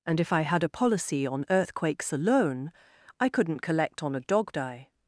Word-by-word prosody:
And 165 0 +1
if 170 +1 +1
I 160 - +4
had 170 +2 +1
a 170 - +2
policy 165 - 0
on 135 +1 -4
earthquakes 180 -4 0
alone, 150 - +2 0.5
I 255 +1 +3
couldn't 165 - 0
collect 160 0 -1
on 145 -3 -3
a 135 - -4
dog 205 - 0
I? 130 -1 -6
160 Hz, 190 wpm, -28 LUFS, 140-190 Hz, 0.5 s, I